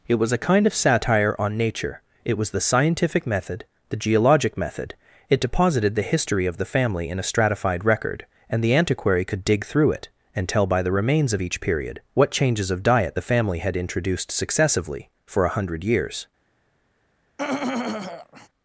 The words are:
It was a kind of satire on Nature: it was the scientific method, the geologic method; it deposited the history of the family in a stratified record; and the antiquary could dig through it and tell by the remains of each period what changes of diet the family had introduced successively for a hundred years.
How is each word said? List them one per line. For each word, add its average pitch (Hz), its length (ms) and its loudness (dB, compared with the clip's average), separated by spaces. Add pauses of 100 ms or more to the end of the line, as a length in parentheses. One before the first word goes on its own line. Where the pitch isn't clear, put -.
It 120 80 4
was 113 160 0
a 120 160 -2
kind 202 180 4
of 220 80 2
satire 110 640 2
on 104 180 -2
Nature: 110 440 -4 (240)
it 120 100 0
was 104 140 -2
the - 180 -2
scientific 156 600 0
method, 98 380 -4 (240)
the 107 120 -4
geologic 117 560 4
method; 82 380 -6 (320)
it 135 120 4
deposited 127 560 2
the 104 100 -2
history 101 400 0
of 87 100 -4
the 92 140 -4
family 101 380 -2
in 90 100 -4
a 95 60 -4
stratified 101 600 0
record; 110 400 0 (240)
and 113 140 0
the 117 120 4
antiquary 107 500 2
could 95 200 -6
dig 104 220 2
through 147 240 2
it - 180 -6 (280)
and 95 120 -2
tell 101 200 0
by 92 160 2
the 90 80 0
remains 120 420 2
of 95 80 -2
each 90 200 -6
period 69 400 -4 (120)
what 139 180 4
changes 113 380 0
of 92 140 -2
diet 117 340 2
the 90 60 -2
family 107 380 0
had 92 180 -4
introduced 90 560 -4
successively 90 800 -2 (140)
for 95 200 0
a 85 100 -2
hundred 85 300 -4
years. 98 420 -2 (2500)